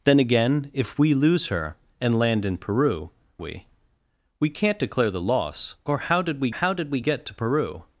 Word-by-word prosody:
Then 140 Hz, 0 st, +7 dB
again, 135 Hz, +3 st, +2 dB
if 130 Hz, -6 st, -4 dB
we 150 Hz, +1 st, +5 dB
lose 155 Hz, +5 st, +3 dB
her, 80 Hz, 0 st, -4 dB, 0.3 s
and 120 Hz, -2 st, +2 dB
land 115 Hz, -3 st, +2 dB
in 95 Hz, -3 st, -2 dB
Peru, 100 Hz, -, -1 dB, 0.2 s
we? -, -, -12 dB, 0.7 s
We 150 Hz, 0 st, +2 dB
can't 210 Hz, +6 st, 0 dB
declare 120 Hz, -4 st, +1 dB
the 95 Hz, -2 st, -5 dB
loss, 85 Hz, -, -2 dB
or 145 Hz, -1 st, 0 dB
how 175 Hz, +4 st, +1 dB
did 160 Hz, -6 st, -4 dB
we 130 Hz, -3 st, 0 dB
how 180 Hz, +11 st, 0 dB
did 170 Hz, -6 st, -5 dB
we 135 Hz, -, -1 dB
get 145 Hz, +2 st, -2 dB
to -, -, -7 dB
Peru? 120 Hz, +8 st, -2 dB
135 Hz, 195 wpm, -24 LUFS, 115-150 Hz, 0.7 s, Then